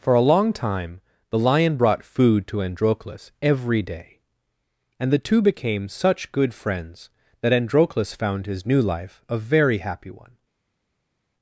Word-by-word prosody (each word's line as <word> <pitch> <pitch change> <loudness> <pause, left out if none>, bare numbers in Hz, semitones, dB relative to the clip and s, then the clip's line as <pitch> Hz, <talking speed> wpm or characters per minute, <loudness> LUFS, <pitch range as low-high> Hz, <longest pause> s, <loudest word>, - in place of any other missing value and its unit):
For 125 - +3
a 120 +2 +5
long 195 +9 +5
time, 95 - -6 0.3
the 110 - -1
lion 145 +7 +3
brought 120 -2 +2
food 110 -6 +2
to 105 - -4
Androclus 100 +4 -3
every 125 -6 +1
day; 85 -4 -13 0.8
and 130 +2 -2
the 145 - +5
two 220 +9 +2
became 110 - 0
such 185 - -1
good 135 -4 0
friends, 90 -7 -7 0.3
that 120 +1 +1
Androclus 125 -2 +2
found 100 -3 -4
his 100 -1 -7
new 135 +2 +3
life 95 -4 -4
a 115 - -3
very 120 -1 +2
happy - - -9
one. - - -22
115 Hz, 150 wpm, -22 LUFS, 100-140 Hz, 0.8 s, a